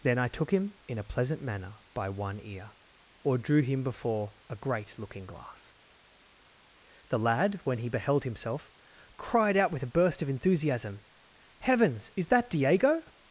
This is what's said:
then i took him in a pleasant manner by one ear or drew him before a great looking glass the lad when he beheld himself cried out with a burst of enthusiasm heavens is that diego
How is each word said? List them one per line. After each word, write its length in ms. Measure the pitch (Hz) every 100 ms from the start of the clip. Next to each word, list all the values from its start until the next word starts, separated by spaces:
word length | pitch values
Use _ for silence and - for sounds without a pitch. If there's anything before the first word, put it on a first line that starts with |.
then 160 | - 123
i 100 | 123
took 240 | - 156
him 240 | 190 202 - -
in 100 | 113
a 60 |
pleasant 380 | - - 127 156
manner 340 | 135 101 92 107 -
by 160 | - 98
one 300 | 98 101 101
ear 320 | 104 95 104 - - - - -
or 140 | 147 127
drew 240 | 117 151
him 220 | 127 135
before 500 | 131 - 123 107 104 - -
a 60 |
great 420 | 110 135 113 104 -
looking 280 | 104 98
glass 480 | 95 82 - - - - - - - _ - - - - - - - - -
the 100 | 120
lad 400 | 117 117 202 202
when 160 | - 123
he 100 | 120
beheld 340 | 113 - 143
himself 480 | 131 107 113 131 - - - - - -
cried 400 | - 233 214 196
out 140 | 190
with 120 | 151
a 40 | 127
burst 340 | 170 180 -
of 80 | 143
enthusiasm 720 | 135 185 175 151 123 110 101 - - _ - - -
heavens 520 | - 247 208 113 -
is 140 | - 170
that 200 | 247 240
diego 540 | 165 135 185 269 330 - - -